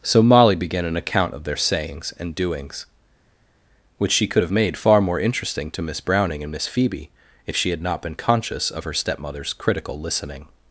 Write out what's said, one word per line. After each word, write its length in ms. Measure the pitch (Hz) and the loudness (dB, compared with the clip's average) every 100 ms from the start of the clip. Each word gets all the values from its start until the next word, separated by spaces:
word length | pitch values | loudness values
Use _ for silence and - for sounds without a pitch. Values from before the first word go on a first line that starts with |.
So 200 | - 113 | 4 6
Molly 320 | 117 123 117 | 8 8 8
began 300 | 90 85 90 | 6 0 -2
an 120 | 85 82 | -2 -2
account 360 | - 98 90 | 0 0 0
of 100 | 78 | -2
their 120 | 76 | -6
sayings 580 | 73 - 87 76 73 - - | -4 -2 -2 -4 -8 -12 -8
and 160 | 87 | -8
doings, 540 | 80 90 76 - - - _ _ _ _ _ _ _ _ _ _ _ | -4 -2 -4 -8 -14 -16 _ _ _ _ _ _ _ _ _ _ _
which 140 | 101 | 0
she 160 | - 104 | 2 2
could 160 | - | 2
have 120 | 87 | 2
made 260 | 101 101 | 2 0
far 260 | 80 - 107 | 2 4 6
more 180 | 95 85 | 4 0
interesting 520 | 104 127 - - 76 | 0 -2 -6 -6 -6
to 100 | - | -6
Miss 200 | 82 76 | -6 -6
Browning 420 | - 95 95 76 | 0 0 0 -4
and 80 | 76 | -8
Miss 160 | 76 - | -8 -4
Phoebe 440 | - 127 71 69 _ _ _ - | 0 0 -2 -12 _ _ _ -8
if 100 | - | -2
she 140 | 90 | -2
had 100 | 82 | -2
not 200 | 87 82 | -2 -4
been 140 | 82 | -6
conscious 560 | 80 - 117 - - - | -4 0 0 0 -6 -6
of 120 | - | -6
her 100 | 80 | -6
stepmother's 600 | 73 - - 73 71 71 | -4 -4 -4 -8 -8 -10
critical 460 | - - 95 - 71 | -2 0 0 -4 -8
listening. 460 | 80 - 71 71 71 _ _ | -6 -6 -6 -12 -16 _ _